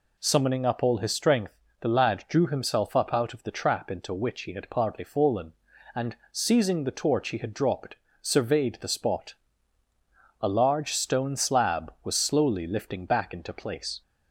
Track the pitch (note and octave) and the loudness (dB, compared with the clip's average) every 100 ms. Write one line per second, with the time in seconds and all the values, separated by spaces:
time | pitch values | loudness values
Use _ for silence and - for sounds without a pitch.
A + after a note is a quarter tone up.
0 | _ _ - D3 C3+ C3 B2 - B2+ A#2 | _ _ 2 2 2 2 0 2 0 0
1 | G#2 - E3 C3 G2 _ _ _ A#2 A#2 | -2 0 2 2 0 _ _ _ 0 4
2 | B2 G2 - D#3 F3 C#3+ A#2+ A#2 G2+ C3 | 2 2 2 2 2 0 0 0 2 0
3 | - A#2+ A#2+ - - - D3 G#2+ - F#2 | 2 -2 -2 -6 -10 -2 0 0 -4 -8
4 | - F#2 A#2+ - - F#2 - B2 A2 - | -6 -2 -4 -4 -10 -10 -4 0 0 -2
5 | - C#3+ D3 G#2+ E2 _ _ _ - B2 | -6 2 2 2 -8 _ _ _ -10 -6
6 | A#2+ - _ - - A#3 F#3+ F3 C3 - | -6 -8 _ -6 2 2 4 0 -2 -2
7 | D#3+ A2+ - A2+ G#2+ - C3+ G2+ - - | 0 0 -2 -8 -8 0 0 0 -8 -20
8 | _ _ - D3 A#2 D3+ B2+ - A2+ - | _ _ 2 2 4 2 2 -2 -8 -2
9 | A#2 F2+ - - _ _ _ _ _ _ | -2 -2 -6 -20 _ _ _ _ _ _
10 | _ _ _ _ G#2+ G2+ C3 D3 D3 - | _ _ _ _ -2 2 2 2 -2 -4
11 | - C3 C3+ C3+ - C3 G#2+ E2 D#2+ _ | 0 -2 -2 -4 0 2 2 -2 -6 _
12 | G2+ - - C#3+ D3+ F#2+ E2 G#2+ - F#2+ | -4 -2 2 2 2 0 -2 -4 -4 -10
13 | F2+ A#2+ - F2 D#2 - A2+ E2 - - | -2 -2 -2 -12 -12 -10 -8 -8 -8 -12
14 | _ _ _ | _ _ _